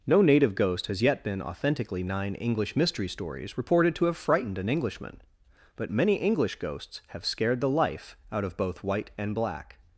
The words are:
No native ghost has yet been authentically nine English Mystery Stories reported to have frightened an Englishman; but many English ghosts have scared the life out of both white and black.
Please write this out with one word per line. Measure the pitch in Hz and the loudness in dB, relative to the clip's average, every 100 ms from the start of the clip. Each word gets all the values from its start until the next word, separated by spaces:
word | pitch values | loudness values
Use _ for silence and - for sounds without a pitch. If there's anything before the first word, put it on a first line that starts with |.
| - | 4
No | 175 | 6
native | 175 147 131 | 8 6 4
ghost | 98 98 90 - | 4 2 0 -2
has | 95 | 2
yet | 123 139 | 2 2
been | 107 98 | -4 -4
authentically | 65 92 143 139 107 92 | -6 -4 -2 -2 -4 -4
nine | 92 98 98 | -2 -2 -4
English | 98 117 110 101 - | -4 -2 0 0 0
Mystery | 160 - 92 | 0 0 -6
Stories | - 87 67 - - | -6 -8 -8 -8 -8
reported | - 170 170 160 | 2 4 4 2
to | |
have | 170 | -2
frightened | 165 - 165 110 95 | 0 2 2 2 -4
an | 95 | -2
Englishman; | 156 117 - 50 - - _ _ _ _ | 0 -2 -6 -14 -14 -20 _ _ _ _
but | - 113 | -8 -2
many | 104 196 | 2 2
English | 98 190 208 107 | 2 2 2 0
ghosts | - 82 71 - - _ | -2 -6 -6 -12 -18 _
have | - | -10
scared | - - 110 123 | -8 -2 0 2
the | 135 | 0
life | 147 127 76 - - - | 2 0 -2 -14 -20 -6
out | 110 | -4
of | 98 | -4
both | - 92 90 | -2 -4 -2
white | 98 101 - - | -4 -4 -4 -6
and | 104 | -4
black. | 107 113 76 - - _ | -2 -2 -4 -14 -20 _